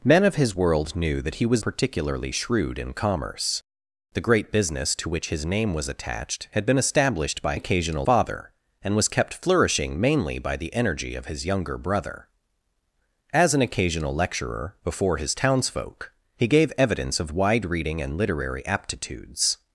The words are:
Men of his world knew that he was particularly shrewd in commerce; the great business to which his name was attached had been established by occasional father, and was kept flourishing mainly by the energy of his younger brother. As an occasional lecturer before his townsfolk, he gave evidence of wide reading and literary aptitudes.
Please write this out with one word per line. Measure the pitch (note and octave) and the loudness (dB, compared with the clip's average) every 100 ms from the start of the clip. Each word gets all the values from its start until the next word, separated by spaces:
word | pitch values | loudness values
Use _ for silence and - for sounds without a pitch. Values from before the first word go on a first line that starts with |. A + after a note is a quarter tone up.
Men | A#2+ E3+ | 6 6
of | G3+ | 6
his | D3 B2+ | 4 0
world | F2+ F2+ D#2 D#2 | 2 2 2 0
knew | E2+ D#2+ C#2 | -2 0 0
that | C#2 | -2
he | - | -2
was | A#2 A#2+ | 0 2
particularly | G2+ - C3 - D2 C2+ C2 | 0 -2 -2 0 -2 -2 -4
shrewd | - - A#2 C#2 B1+ | -6 0 0 0 -4
in | B1+ | -8
commerce; | - G#2+ F2+ G#1+ - - - _ _ _ _ _ | -2 -2 -2 -4 -6 -4 -4 _ _ _ _ _
the | G2+ | -4
great | G#2+ A2+ G#2+ | 4 4 4
business | G#2+ F#2 C#2 C#2+ | 0 0 -2 -2
to | - - | -4 -4
which | E2 - | -4 -4
his | E2 | -4
name | D#2 G2+ A2 | 0 0 0
was | D#2+ D2 | -2 -4
attached | - - A1+ - - - | -6 -8 -8 -8 -10 -4
had | G#2+ | -2
been | G#2 C3+ | 2 2
established | - D#3 C#3 F2+ D2 - | 2 2 2 0 -2 -2
by | D2 | -4
occasional | D2 - F#2 E2 D#2 | -4 0 0 2 0
father, | C#2 A#2+ - - - _ _ _ | 2 2 2 -4 -12 _ _ _
and | G2+ | -2
was | G#2 - | 0 2
kept | - - | 0 -2
flourishing | - - F3+ G2+ - C#2 C#2+ | -2 2 4 4 2 -2 0
mainly | B2 D3+ D#2 B1+ | 2 2 -2 -4
by | C2+ C#2 | -4 -4
the | - | -4
energy | A#2+ A#2 D2 B1+ | -2 -2 -2 -6
of | B1 - | -8 -8
his | D2 | -6
younger | D#2 G2 D#2 B1 | -2 -2 -2 -6
brother. | F2 G2 D2 - - _ _ _ _ _ _ _ _ _ _ | -2 -2 -2 -14 -20 _ _ _ _ _ _ _ _ _ _
As | D3 E3+ | 4 4
an | C#3+ | 4
occasional | A#2+ - F2+ E2 D2 | 2 2 0 0 -2
lecturer | D2 F2+ - B1 A1 D#2 _ | 0 -2 -2 -6 -6 -8 _
before | - - F#2+ D2+ | -6 0 0 0
his | D2 | -2
townsfolk, | - C3+ C3+ - - - - - _ _ | 0 2 2 0 -6 -8 -12 -18 _ _
he | _ A#2 | _ 4
gave | D3+ D#3+ - | 4 4 2
evidence | C3 F2+ C2 - | 2 2 -2 -2
of | D#2+ | -2
wide | E2 G2 A#2 | 0 2 2
reading | F#2 E2+ D#2 D#2+ | 0 -2 -2 -4
and | C#2 D#2 | -4 -2
literary | G#2+ D2+ C2 C2 | 0 0 -2 -6
aptitudes. | - G2+ - - - - - - - - _ | -4 -4 -4 -10 -10 -12 -14 -2 -2 -2 _